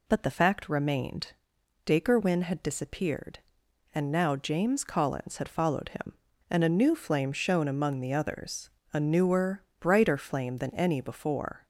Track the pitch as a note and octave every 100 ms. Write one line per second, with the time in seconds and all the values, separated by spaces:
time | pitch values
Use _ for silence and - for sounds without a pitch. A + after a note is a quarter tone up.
0 | _ - C3+ - F3 G3+ - D3 D3 C#3
1 | - F3 - - _ _ _ _ - D#3+
2 | - A#3+ G3 F3 F3 F3+ D3+ - - -
3 | F3+ C3 - - _ _ _ _ _ D#3
4 | C#3+ D#3+ E3 C#3 - D#3 A3+ C#4 - F3
5 | C#3+ - - - - - E3 C3+ - -
6 | - _ _ _ _ F3 E3 F3 C#4 E4
7 | - D3 C3+ C#3+ - F3+ C#3+ C#3 D3 C3+
8 | B2+ C#3+ D3+ - - - - _ _ D3+
9 | D3+ E3 F#3 F#3 F#3 G3 _ _ E3 G3+
10 | G#3+ C#3+ - C#3 B2 B2+ C3 - F3+ C#3+
11 | B2 - D3+ C3+ - -